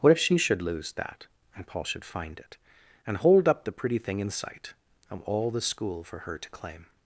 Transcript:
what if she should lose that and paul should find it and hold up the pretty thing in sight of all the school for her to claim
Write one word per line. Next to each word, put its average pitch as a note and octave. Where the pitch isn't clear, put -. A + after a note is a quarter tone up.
what D3
if D#3+
she -
should F#2+
lose E2+
that -
and F#2+
paul -
should -
find D#2+
it -
and G2+
hold F3+
up -
the G#2+
pretty A#2+
thing G2
in G2+
sight -
of G2
all G#2+
the A2+
school F2+
for -
her E2
to -
claim E2